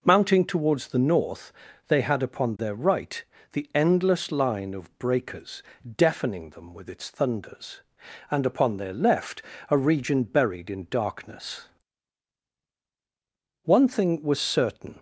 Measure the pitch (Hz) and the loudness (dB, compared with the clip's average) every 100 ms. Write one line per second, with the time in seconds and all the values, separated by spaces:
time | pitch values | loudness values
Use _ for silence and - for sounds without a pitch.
0 | 170 196 196 190 180 170 151 143 - 135 | 6 6 6 4 4 0 0 0 0 0
1 | 135 170 87 92 - - - - _ 147 | 4 2 0 -8 -14 -20 -20 -20 _ 0
2 | 123 139 127 - 123 107 110 104 165 151 | 2 -2 -2 -2 -4 -2 -6 -2 -2 -2
3 | - - - _ _ 147 - 147 160 180 | -6 -14 -16 _ _ -8 -4 0 4 4
4 | 185 175 - 143 131 104 98 98 87 _ | 2 0 -2 -2 0 -2 -6 -10 -12 _
5 | 123 127 - - - - - - 120 110 | 0 0 -2 -14 -14 -18 -20 -20 -16 2
6 | 160 151 135 95 80 - 85 87 90 90 | 2 2 -6 -6 -10 -16 -18 -16 -14 -14
7 | - - 135 110 - - - - _ _ | -16 -2 -2 -2 -6 -18 -18 -20 _ _
8 | - - - 147 131 - 127 98 95 98 | -20 -20 -4 -2 -2 2 0 0 -8 0
9 | 214 139 - - - - - 143 135 156 | 2 2 -2 -16 -18 -20 0 2 2 0
10 | 123 139 113 147 120 90 87 98 87 123 | 2 0 2 2 0 -2 -8 -8 -4 -2
11 | 104 - - - - - - _ _ _ | -2 -6 -18 -16 -14 -14 -18 _ _ _
12 | _ _ _ _ _ _ _ _ _ _ | _ _ _ _ _ _ _ _ _ _
13 | _ _ _ _ _ _ - 202 277 - | _ _ _ _ _ _ 4 6 6 4
14 | 180 165 147 139 - - 120 - 73 - | 2 0 0 0 0 0 0 -2 -16 -16